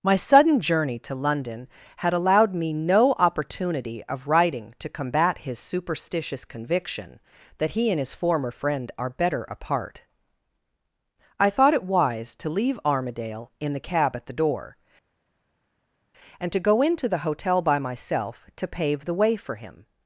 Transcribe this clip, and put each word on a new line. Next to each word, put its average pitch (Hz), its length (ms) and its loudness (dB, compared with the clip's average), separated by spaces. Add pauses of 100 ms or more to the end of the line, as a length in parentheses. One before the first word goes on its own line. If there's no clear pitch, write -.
My 190 120 4
sudden 285 440 6
journey 156 400 0
to - 160 -8
London 131 520 -4 (300)
had 175 140 0
allowed 185 440 4
me 165 180 -2
no 185 460 4
opportunity 156 840 -2
of 131 220 -8
writing 143 520 0
to - 100 -8
combat 151 500 0
his 127 200 -4
superstitious 170 840 -4
conviction 120 760 -6 (400)
that 156 120 -2
he 226 200 0
and 165 80 0
his 135 160 -2
former 160 340 0
friend 139 480 -4
are 127 140 -4
better 170 320 -2
apart. - 640 -6 (1300)
I 202 120 4
thought 269 240 4
it - 80 -2
wise 143 520 0
to - 140 -6
leave 226 340 -2
Armadale 117 760 -4
in 147 140 -4
the 139 60 -4
cab 151 360 0
at 120 100 -8
the - 80 -12
door, 127 420 -2 (1600)
and 175 140 -4
to 196 60 0
go 214 240 4
into 311 260 0
the 160 160 -2
hotel 180 380 0
by 147 160 2
myself 127 680 -4 (120)
to 180 100 -4
pave 147 400 -4
the 170 80 -4
way 214 220 2
for - 180 -10
him. 104 320 -18 (180)